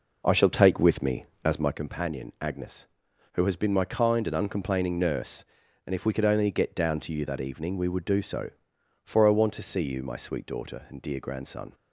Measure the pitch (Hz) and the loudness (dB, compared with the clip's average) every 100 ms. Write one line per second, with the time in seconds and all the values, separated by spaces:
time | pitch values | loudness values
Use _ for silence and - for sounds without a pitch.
0 | _ _ - 92 95 - 95 - 85 - | _ _ 0 4 4 8 6 8 4 4
1 | 67 60 - _ 85 76 76 71 76 - | -2 -2 -10 _ -2 0 -2 -2 -8 -4
2 | 85 73 57 _ 78 69 65 - - _ | -4 -6 -10 _ -8 -6 -10 -12 -14 _
3 | _ _ _ - 92 90 107 98 92 - | _ _ _ 0 0 2 0 2 0 2
4 | 117 117 92 78 98 104 95 95 92 87 | 2 2 0 -2 -2 -4 -2 0 0 0
5 | 90 69 - - - _ _ _ - 92 | 0 0 -4 -10 -12 _ _ _ -6 -2
6 | 113 107 104 107 104 101 - - 82 78 | 0 2 2 2 0 0 -2 0 0 0
7 | - 76 71 67 67 65 80 95 90 90 | -4 -4 -4 -4 -6 -6 -6 -2 -2 -2
8 | 87 101 98 57 50 _ _ _ _ _ | 0 0 0 -6 -6 _ _ _ _ _
9 | - 110 107 107 110 - - 98 73 65 | 0 4 6 6 2 0 -4 -2 -2 -4
10 | 65 60 - 65 - 60 57 60 - 69 | -6 -8 -6 -6 -6 -8 -8 -12 -12 -12
11 | 76 67 - 67 67 - 50 _ _ | -6 -6 -6 -8 -8 -10 -12 _ _